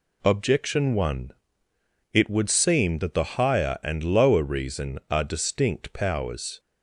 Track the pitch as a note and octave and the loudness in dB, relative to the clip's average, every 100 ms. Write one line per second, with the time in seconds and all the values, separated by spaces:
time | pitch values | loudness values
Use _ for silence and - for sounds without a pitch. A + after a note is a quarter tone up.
0 | _ _ G2 G2+ A2+ C3+ - D3+ C#3 G#2+ | _ _ 0 2 2 0 0 0 2 2
1 | D#2+ C2 B1+ - _ _ _ _ _ _ | 0 -2 -8 -16 _ _ _ _ _ _
2 | _ G#2+ A2 G#2 G#2 - - E3 F#2 D#2+ | _ 0 2 0 0 0 2 2 2 0
3 | F#2+ F2 D#2 - B2+ A#2+ C#2+ C2+ C#2+ D#2+ | -2 -2 -2 -2 0 2 0 -4 -4 -4
4 | E2 G2+ C3+ F#2+ C#2+ C#2 C2+ C#2 C#2 C2+ | 0 4 6 4 2 -4 -4 -6 -8 -8
5 | _ D2+ D2 D2+ - - B2+ D#2 - - | _ -2 -2 -4 -6 -2 -2 -2 -10 -6
6 | G2 D2+ B1+ A#1+ - - _ _ | -4 -2 -4 -8 -12 -14 _ _